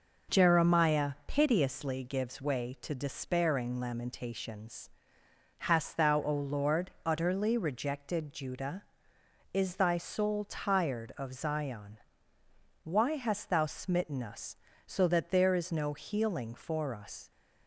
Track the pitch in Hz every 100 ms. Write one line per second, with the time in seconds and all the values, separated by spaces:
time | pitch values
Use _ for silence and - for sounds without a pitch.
0 | _ _ - - 180 175 170 170 165 151
1 | 143 - - - 302 214 135 - 143 131
2 | 127 135 127 - 139 131 123 127 - 135
3 | 139 - - 175 170 139 120 123 123 120
4 | 123 - 120 113 - 107 113 - - -
5 | _ _ _ _ _ _ - 165 - -
6 | 151 151 147 143 139 143 143 160 180 -
7 | - 160 170 190 214 233 170 127 143 143
8 | - 170 151 - 135 127 135 185 - _
9 | _ _ _ _ _ 196 190 - 180 175
10 | - - 208 208 208 - - 196 165 120
11 | 117 - 135 131 156 151 147 110 101 107
12 | _ _ _ _ - - _ _ 160 185
13 | 254 311 233 208 - 170 156 - - 175
14 | - 135 113 - - - _ _ - -
15 | 180 170 - 185 185 180 165 160 147 147
16 | - 208 220 165 117 123 - 156 147 107
17 | 101 - - _ _ _